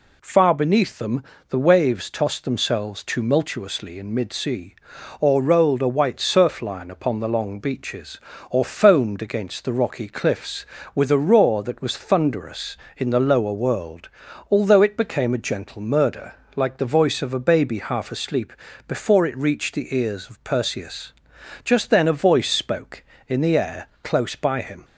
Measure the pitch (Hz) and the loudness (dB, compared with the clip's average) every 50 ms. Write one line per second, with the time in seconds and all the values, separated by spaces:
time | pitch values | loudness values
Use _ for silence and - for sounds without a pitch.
0 | _ _ _ _ _ - - 190 185 180 160 143 151 156 190 233 190 - - - | _ _ _ _ _ 2 4 4 6 6 4 2 2 2 2 2 2 0 -4 -10
1 | 120 107 117 139 131 - - - _ _ - 127 135 165 180 180 160 131 117 95 | -6 -4 -4 -6 -6 -10 -20 -20 _ _ -4 0 4 6 6 6 4 2 -2 -2
2 | - - - - 151 143 - - _ 139 123 110 - - 123 107 104 104 101 - | -6 -12 -4 -4 -2 -2 -2 -6 _ -4 -4 -2 -2 -2 -2 -2 -4 -6 -10 -12
3 | - - - 120 110 113 135 156 151 - - 123 98 98 - - - 90 85 98 | -10 -6 -6 -4 0 2 0 0 0 -2 -8 -10 -10 -8 -10 -10 -10 -10 -12 -12
4 | 98 101 110 123 120 104 - - - 151 123 98 85 98 _ _ _ - - - | -8 -4 -4 -4 -4 -4 -8 -8 -6 -4 -6 -6 -8 -14 _ _ _ -20 -20 -20
5 | - - - - 151 143 135 139 131 143 170 170 165 151 135 123 135 127 123 147 | -18 -18 -6 0 2 4 4 4 4 4 4 4 4 4 2 0 0 0 2 0
6 | 147 131 - - - - - 190 180 160 - - 123 104 98 90 87 87 92 _ | 0 0 -2 -4 -6 2 4 4 4 4 2 -4 -8 -8 -8 -8 -10 -14 -16 _
7 | - 127 113 107 110 113 117 113 110 98 101 104 - 139 135 - - - - 92 | -4 -2 -2 -2 -2 0 0 -2 -2 -2 -8 -6 -4 -6 -6 -6 -10 -14 -14 -14
8 | 80 - - - _ - - - - - - 127 135 - - - - 208 185 147 | -14 -16 -20 -20 _ -20 -20 -20 -12 -2 0 0 0 -2 0 6 6 6 6 6
9 | 120 107 101 92 113 107 - 113 98 90 - - - 131 117 123 123 110 - - | 2 -2 -4 -6 -8 -6 -6 -6 -6 -6 -12 -8 -6 -4 0 0 -2 -2 -2 -8
10 | 110 101 - - - 165 117 - - - - - - - - - - - _ 143 | -12 -10 -8 -2 0 0 0 0 -6 -14 -12 -14 -14 -16 -20 -20 -20 -6 _ -2
11 | 143 135 147 139 143 170 226 226 180 127 110 104 104 123 - - - 123 - - | 2 2 2 2 4 4 6 6 6 4 2 -2 -4 -6 -8 -6 -6 -8 -8 -8
12 | - - 202 170 156 147 117 98 82 80 - - - - - - - - - - | 0 0 2 2 4 0 0 -2 -10 -12 -12 -12 -12 -12 -14 -16 -20 -20 -8 -6
13 | 127 123 120 123 131 139 143 127 107 104 104 101 120 127 117 98 85 82 80 85 | -2 0 2 2 4 4 4 2 2 0 -2 -2 0 0 0 -2 -4 -10 -14 -16
14 | - - _ - - - - - - _ 208 202 208 196 208 196 202 202 208 - | -20 -20 _ -20 -20 -20 -20 -20 -4 _ 0 0 4 6 6 6 6 4 2 -4
15 | 220 - - 147 127 120 123 120 117 - 117 98 92 - - 107 104 110 135 151 | -6 -2 -2 -2 0 0 -2 -4 -4 -6 -6 -6 -6 -12 -12 -8 -4 -2 0 2
16 | 147 120 - - - - - _ _ _ - 139 131 131 131 - 131 117 131 160 | 2 0 -2 -6 -16 -16 -20 _ _ _ -4 -4 -4 -4 -2 -6 -4 0 2 2
17 | 160 143 - - 143 127 127 127 127 - 170 160 147 123 117 101 - - 127 113 | 2 2 0 -4 -6 -6 -6 -2 2 2 2 2 2 0 -4 -8 -4 -4 -4 -4
18 | 101 - 110 - - - 151 131 110 - - _ - - - - - - 131 - | -4 -6 -10 -10 -8 -4 -4 -4 -4 -6 -16 _ -20 -20 -20 -20 -10 -10 -10 -6
19 | - - 208 190 175 151 - 131 143 151 147 - - - - 147 127 - 135 131 | 2 4 4 4 4 2 -2 -2 0 0 0 -2 -6 -6 -6 -6 -6 -2 -2 -2
20 | 120 110 101 95 - - 113 _ _ - 139 127 113 - - - 85 - - - | -2 -2 -4 -6 -10 -16 -20 _ _ -2 -2 0 0 -2 -6 -8 -12 -12 -14 -16
21 | - - _ _ _ _ _ - - - - - - - 240 226 - - 233 190 | -16 -18 _ _ _ _ _ -20 -20 -20 -20 -14 0 0 0 0 2 2 4 4
22 | 156 160 156 139 - 185 165 131 - - - - - - 113 90 - _ - - | 4 2 0 4 4 4 4 4 2 0 -4 -4 -2 -4 -6 -6 -6 _ -20 -20
23 | _ _ - _ _ _ 127 127 151 165 165 143 98 82 87 90 90 _ _ _ | _ _ -20 _ _ _ -2 0 0 2 2 0 0 -2 -8 -12 -14 _ _ _
24 | - - - 135 120 - - - - 139 135 131 110 - 98 87 - _ _ | -8 -2 -2 -2 -2 -2 -6 -4 -2 -2 -2 -2 -6 -8 -14 -18 -18 _ _